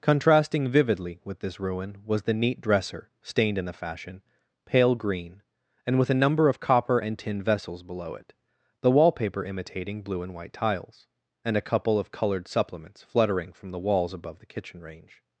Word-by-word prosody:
Contrasting 150 Hz, -1 st, +5 dB
vividly 110 Hz, -, +2 dB
with 100 Hz, -1 st, -10 dB
this 95 Hz, -1 st, -7 dB
ruin 95 Hz, +1 st, -6 dB
was 105 Hz, -1 st, -1 dB
the 115 Hz, -, +1 dB
neat 120 Hz, +3 st, 0 dB
dresser, 100 Hz, -3 st, -1 dB
stained 105 Hz, -3 st, 0 dB
in 90 Hz, -, -4 dB
the 90 Hz, -, -7 dB
fashion, 90 Hz, +4 st, -10 dB, 0.4 s
pale 125 Hz, -1 st, +5 dB
green, 100 Hz, -3 st, -6 dB, 0.4 s
and 130 Hz, +1 st, +2 dB
with 130 Hz, -, +3 dB
a 130 Hz, -1 st, +3 dB
number 150 Hz, +3 st, +5 dB
of 130 Hz, -, -1 dB
copper 125 Hz, -1 st, +3 dB
and 110 Hz, -1 st, -4 dB
tin 100 Hz, -2 st, -5 dB
vessels 90 Hz, -4 st, -1 dB
below 90 Hz, -2 st, -9 dB
it, -, -, -20 dB, 0.5 s
the 125 Hz, -, +5 dB
wallpaper 125 Hz, -, +4 dB
imitating 95 Hz, +2 st, -7 dB
blue 95 Hz, -3 st, -5 dB
and 90 Hz, +1 st, -10 dB
white 85 Hz, 0 st, -13 dB
tiles, -, -, -4 dB, 0.4 s
and 115 Hz, -2 st, 0 dB
a 105 Hz, -, -1 dB
couple 110 Hz, -1 st, +1 dB
of 100 Hz, -, -5 dB
coloured 95 Hz, -4 st, -3 dB
supplements 90 Hz, +3 st, -4 dB
fluttering 100 Hz, -7 st, 0 dB
from 100 Hz, -, -15 dB
the 90 Hz, -, -8 dB
walls 90 Hz, -2 st, 0 dB
above 95 Hz, -3 st, -11 dB
the -, -, -26 dB
kitchen 85 Hz, -, -12 dB
range. 80 Hz, 0 st, -18 dB
100 Hz, 185 wpm, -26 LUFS, 90-120 Hz, 0.5 s, Contrasting